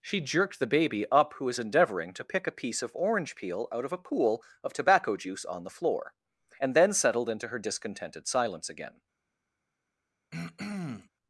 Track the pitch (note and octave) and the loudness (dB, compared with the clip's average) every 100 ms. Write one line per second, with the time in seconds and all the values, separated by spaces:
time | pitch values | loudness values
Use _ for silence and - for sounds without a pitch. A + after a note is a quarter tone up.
0 | - G3+ C3+ D#3 F#3+ - A#2+ D3 E3 G#2 | -2 -4 0 0 0 0 2 2 2 0
1 | G#2 C#3 D3 - C3 A#2+ A2+ C3 E3+ F#2 | 4 6 4 0 -4 -2 2 4 4 2
2 | E2+ - B2+ F#3+ - - B2+ - A#2+ - | -6 -10 -4 -4 -4 -6 -6 -4 -6 -2
3 | F#3+ A3 D3 - G2 F2+ A#2+ A#2 C3 F3+ | 0 0 -4 -8 -6 -4 -4 -6 -4 -8
4 | - C4 A#2+ A2+ - _ C#3 - C3 F#3+ | -4 2 4 2 -4 _ -8 0 4 4
5 | - G2 F#2 F#2 - F2+ F2 - E3 F#2+ | 4 -4 -4 -8 -8 -8 -10 -2 0 0
6 | - _ _ _ _ - C3+ C3+ F#3+ G3+ | -6 _ _ _ _ -4 2 6 6 6
7 | B2+ A2+ A#2+ G#2+ A2+ A#2+ G#2 - G#2+ G2 | 2 2 -2 -4 -6 -6 -6 -6 -8 -8
8 | E2 D#2+ - B2+ A#2+ E2 - D2+ D2+ _ | -10 -10 -2 0 0 -4 -10 -12 -14 _
9 | _ _ _ _ _ _ _ _ _ _ | _ _ _ _ _ _ _ _ _ _
10 | _ _ _ D#3+ E3+ - G3+ G3+ D#3+ G#2+ | _ _ _ -10 -10 -8 -8 -6 -6 -8
11 | _ _ | _ _